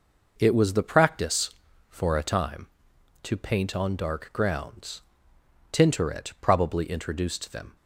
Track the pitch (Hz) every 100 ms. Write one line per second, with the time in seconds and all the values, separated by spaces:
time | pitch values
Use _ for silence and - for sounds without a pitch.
0 | _ _ _ - 113 113 101 101 - 156
1 | 160 - 78 - - - _ _ _ -
2 | 90 78 - 101 78 69 - _ _ _
3 | _ _ - 104 - 104 95 95 95 95
4 | 82 78 - - 104 73 - - - -
5 | _ _ _ _ _ _ _ - 160 -
6 | 80 - - - - 90 85 85 82 82
7 | - 82 90 - - - - -